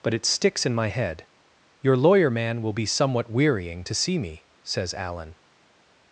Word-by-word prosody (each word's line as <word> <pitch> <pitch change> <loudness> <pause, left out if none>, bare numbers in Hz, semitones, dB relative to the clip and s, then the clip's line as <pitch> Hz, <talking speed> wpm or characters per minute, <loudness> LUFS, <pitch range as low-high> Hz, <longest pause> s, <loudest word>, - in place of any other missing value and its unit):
But 115 - -2
it 115 - -3
sticks 200 -2 +2
in - - 0
my 115 -1 0
head 105 - -4 0.6
your 135 0 +4
lawyer 165 +4 +6
man 115 -1 -3
will 110 -1 -3
be 115 0 -3
somewhat 120 0 0
wearying 105 - 0
to 110 - -7
see 180 - +1
me," 80 - -9 0.2
says 90 - -4
Alan. 85 -4 -9
115 Hz, 175 wpm, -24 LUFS, 95-135 Hz, 0.6 s, lawyer